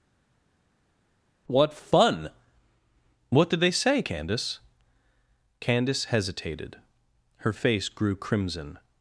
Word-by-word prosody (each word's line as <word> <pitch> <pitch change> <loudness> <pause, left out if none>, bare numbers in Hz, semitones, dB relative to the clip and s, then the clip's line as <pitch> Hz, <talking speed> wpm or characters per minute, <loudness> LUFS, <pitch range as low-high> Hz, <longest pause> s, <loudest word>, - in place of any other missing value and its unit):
"What 150 +4 +3
fun! 80 - +3 1.0
What 165 +7 +4
did 180 - +1
they 180 0 +5
say?" 255 +7 +3
Candace 80 - -4 1.0
Candace 125 +3 0
hesitated. 95 -8 -4 0.6
Her 110 - -1
face 105 -1 0
grew 105 -2 -2
crimson. 90 -8 -4
115 Hz, 85 wpm, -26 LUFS, 95-150 Hz, 1.0 s, they